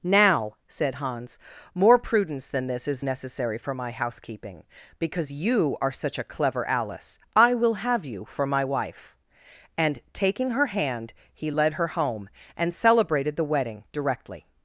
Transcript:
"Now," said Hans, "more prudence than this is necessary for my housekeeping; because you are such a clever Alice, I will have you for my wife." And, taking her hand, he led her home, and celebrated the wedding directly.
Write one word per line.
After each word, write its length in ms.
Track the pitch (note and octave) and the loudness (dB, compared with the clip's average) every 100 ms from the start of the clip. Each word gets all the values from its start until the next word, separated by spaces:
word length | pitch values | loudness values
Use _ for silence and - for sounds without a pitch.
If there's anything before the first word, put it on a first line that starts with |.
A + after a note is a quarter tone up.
"Now," 520 | F3 G3 G#3 C#3+ G#2+ _ _ | 4 4 6 4 -2 _ _
said 280 | - C#3+ | -2 -2
Hans, 420 | B2+ C#3 A#2+ B2 - - - - | -2 -6 -6 -8 -12 -14 -20 -12
"more 240 | F3+ G3+ A#3+ | 2 6 6
prudence 500 | - A3 E3+ C#3 - | 4 0 0 -4 -4
than 180 | C3+ C3 | -2 -2
this 200 | B2 - | -2 -2
is 160 | C3+ | -2
necessary 560 | C#3 C3 C3 - A#2+ A2 | -2 -4 -4 -2 -2 -2
for 180 | - | -6
my 160 | C3 B2 | -6 -6
housekeeping; 720 | A2 B2 - - A2 G#2 F2 - - - _ | -4 -4 -4 -10 -12 -12 -16 -20 -20 -20 _
because 340 | E3 F#3 C#3+ | -4 -2 -4
you 460 | C#3+ F#3 B3 D3+ A#2 | -4 0 2 2 0
are 100 | C3+ | -2
such 260 | - C#3+ - | -2 -4 -4
a 60 | |
clever 420 | - - C#3+ B2 - | -8 0 0 0 0
Alice, 520 | B2+ G#2+ F#2+ - - _ | -2 -2 -6 -6 -8 _
I 200 | G#3 A#3+ | 4 4
will 200 | A#3+ A#3 | 4 2
have 300 | G3+ A3+ A#3+ | 0 0 -2
you 200 | D3+ G2+ | -2 -8
for 220 | G#2 - C#3 | -8 -2 0
my 160 | C#3 | 0
wife." 540 | C3+ C3+ G2 - - _ _ _ - - - - | 0 -2 -4 -8 -20 _ _ _ -20 -20 -12 -2
And, 240 | D#3 C3+ _ | 0 -2 _
taking 380 | - F#3+ G3+ B3+ | 0 0 0 -2
her 160 | A#3+ C#4 | 0 0
hand, 460 | G3+ C#3+ A#2+ A2+ - _ | 0 -2 -4 -8 -14 _
he 180 | _ D3+ | _ -2
led 240 | D3 D#3 | 2 2
her 140 | D3+ E3 | 2 -2
home, 420 | F3 C#3+ A2 G2 - - - | 0 -2 -2 -10 -16 -20 -2
and 180 | E3+ | -2
celebrated 640 | - A3+ A#3 E3 D3+ C#3 D3 | 4 4 4 4 0 0 -2
the 80 | |
wedding 400 | D3 D3 A#2+ G#2+ - | 0 0 -2 -8 -10
directly. 540 | D3 C#3 B2 - F2 _ _ | -4 -2 -4 -8 -14 _ _